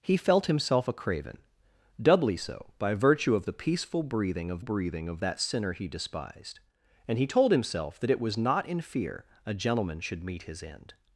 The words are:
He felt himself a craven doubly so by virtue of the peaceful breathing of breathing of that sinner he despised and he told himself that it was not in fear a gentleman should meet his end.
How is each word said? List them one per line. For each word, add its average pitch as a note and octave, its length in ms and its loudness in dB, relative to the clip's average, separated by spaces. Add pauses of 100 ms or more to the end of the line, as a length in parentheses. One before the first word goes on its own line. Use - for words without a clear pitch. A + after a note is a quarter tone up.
He F#3 160 2
felt F#3+ 300 4
himself C#3 400 2
a - 60 -2
craven D2 460 -6 (600)
doubly C3+ 360 6
so - 420 -10
by G2+ 160 0
virtue C3 420 4
of F#2+ 100 -2
the F#2 60 -2
peaceful E3+ 520 -4
breathing F#2 460 -2
of F2 120 -6
breathing E2+ 480 -4
of E2 120 -8
that F#2 200 -4
sinner G#2 340 -2
he F#2+ 140 -8
despised - 720 -10 (480)
and A#2 100 0
he C3+ 100 0
told B3+ 240 4
himself F#2+ 480 0
that A#2+ 120 0
it A2+ 80 4
was A2+ 180 -2
not B2+ 300 0
in F3 140 -4
fear - 440 -6 (200)
a G#2+ 80 -6
gentleman G2 480 -2
should F2 220 -8
meet F2+ 200 -8
his E2 180 -12
end. D#2 320 -16 (220)